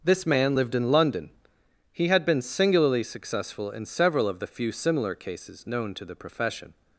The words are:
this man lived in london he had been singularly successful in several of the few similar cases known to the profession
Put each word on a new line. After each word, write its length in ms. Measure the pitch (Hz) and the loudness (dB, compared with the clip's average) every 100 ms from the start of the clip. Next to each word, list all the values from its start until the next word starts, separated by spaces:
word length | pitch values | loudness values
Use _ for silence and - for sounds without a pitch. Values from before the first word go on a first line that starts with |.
this 220 | 170 185 | 2 2
man 300 | - 135 139 | 2 2 4
lived 200 | 135 123 | 2 2
in 160 | 120 120 | 0 4
london 400 | 151 156 98 73 _ _ _ _ _ _ | 4 4 0 -10 _ _ _ _ _ _
he 160 | - 170 | -2 2
had 160 | 185 | 2
been 160 | 160 147 | 4 0
singularly 640 | 120 - 196 175 147 123 | 0 2 4 6 4 2
successful 680 | 110 107 - 107 - - 104 | -2 -10 -6 -6 -4 -8 -8
in 140 | 107 | -8
several 460 | 107 - 175 147 104 | -8 2 2 4 0
of 100 | 90 | -2
the 60 | 101 | -8
few 260 | - 117 | -4 -4
similar 420 | - 165 160 104 | 0 0 0 -2
cases 520 | 87 - 87 - - - | -4 -8 -10 -12 -16 -6
known 280 | 120 110 92 | -4 -4 -8
to 100 | 90 | -12
the 100 | 87 | -12
profession 560 | 87 - 113 - 78 _ _ | -14 -4 -4 -4 -16 _ _